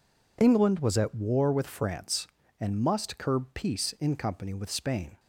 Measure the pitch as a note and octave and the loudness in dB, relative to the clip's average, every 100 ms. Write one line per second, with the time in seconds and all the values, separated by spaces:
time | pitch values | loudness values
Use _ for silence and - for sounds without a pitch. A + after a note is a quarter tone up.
0 | _ _ _ - A#3 A3+ G#3 F#3 B2+ G2+ | _ _ _ 4 6 6 4 4 2 2
1 | G#2+ A2+ G#2 B2+ C#3 C#3 C3 - G#2 F2 | 0 -2 0 2 2 0 -2 -4 -4 -4
2 | - - - _ _ _ G#2 G2+ B2+ G#3+ | -6 -8 -8 _ _ _ -2 0 2 0
3 | - - - C3 C3 - G3+ G2+ - - | -4 -6 -2 -2 -2 -6 -4 -4 -6 -2
4 | D3+ C#3 A2 F2+ G2 G2 G2+ - C#3 A#2+ | -2 -2 -4 -4 -8 -6 -6 -6 -4 -4
5 | D#2+ - | -6 -16